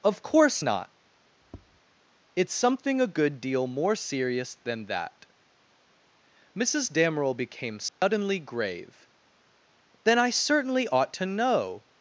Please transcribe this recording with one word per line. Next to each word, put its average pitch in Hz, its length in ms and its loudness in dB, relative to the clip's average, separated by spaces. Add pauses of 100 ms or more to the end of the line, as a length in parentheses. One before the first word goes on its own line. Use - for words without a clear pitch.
'Of 202 180 2
course 302 420 4
not. 101 320 -2 (1400)
It's 180 180 0
something 262 480 2
a 247 60 4
good 147 320 0
deal 131 280 0
more 156 280 0
serious 127 580 -4
than 113 320 -8
that.' 90 400 -6 (1300)
Missus 247 360 -2
Damerel 151 460 2
became 117 440 -8
suddenly 196 580 -2
grave. 117 680 -8 (960)
'Then 226 140 4
I 247 120 2
certainly 254 580 0
ought 131 260 2
to 185 120 -4
know. 190 580 -2 (160)